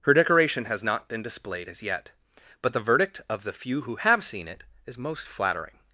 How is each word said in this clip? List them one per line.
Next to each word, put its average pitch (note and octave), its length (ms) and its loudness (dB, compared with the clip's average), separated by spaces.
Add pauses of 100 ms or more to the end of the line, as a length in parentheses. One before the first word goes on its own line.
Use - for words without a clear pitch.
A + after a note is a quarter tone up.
Her C#3+ 120 4
decoration D#3+ 520 4
has G#2 160 -4
not A2 260 -2
been A2+ 140 -6
displayed F#2 480 -8
as - 140 -14
yet, G2 300 -6 (500)
but B2+ 100 0
the B2 80 -2
verdict A#2 480 2
of G#2 160 -6
the G#2 80 -6
few C3+ 300 -6
who A2+ 140 -8
have A3 280 4
seen F2 240 -10
it - 160 -14 (220)
is B2 120 -14
most D3 300 -8
flattering. E2+ 520 -2 (140)